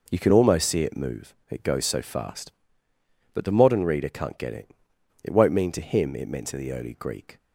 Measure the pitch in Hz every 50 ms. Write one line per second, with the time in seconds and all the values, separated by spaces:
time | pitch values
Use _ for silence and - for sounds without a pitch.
0 | _ - - 92 - 101 98 113 123 113 90 80 - - - 82 78 - - -
1 | 69 64 58 53 - - _ _ _ _ - - _ - 69 65 - - - 67
2 | - - - 65 53 50 - - - - _ _ _ _ _ _ _ _ _ _
3 | _ _ _ _ _ _ _ - - 98 101 110 127 131 123 104 90 82 78 73
4 | 69 69 - - - - - - - 62 55 - 50 _ - _ _ _ _ _
5 | _ _ _ _ - - 87 107 110 87 78 98 92 87 82 - 80 - - 110
6 | 80 69 69 60 - 50 69 67 60 - - 69 67 65 64 62 60 60 57 _
7 | - 65 53 52 _ - - _ _ _